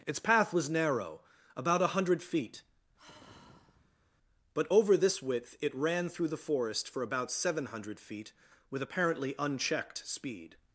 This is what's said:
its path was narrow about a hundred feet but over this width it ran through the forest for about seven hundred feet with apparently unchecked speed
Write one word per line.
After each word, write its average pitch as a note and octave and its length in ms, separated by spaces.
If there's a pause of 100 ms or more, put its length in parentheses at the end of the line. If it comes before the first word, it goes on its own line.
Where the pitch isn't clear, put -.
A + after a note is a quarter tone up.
its D3+ 120
path G#3+ 340
was D#3+ 160
narrow C3 520 (340)
about E3+ 260
a F3+ 60
hundred F3+ 360
feet - 400 (1900)
but D#3 160
over G3+ 280
this F3+ 260
width B2 380
it C#3+ 140
ran E3+ 340
through E3 200
the D3+ 80
forest B2 520
for C3+ 140
about B2 280
seven D#3 360
hundred G#2 320
feet G#2+ 340 (380)
with C3+ 120
apparently C#3+ 560
unchecked C#3+ 680
speed G2 500 (180)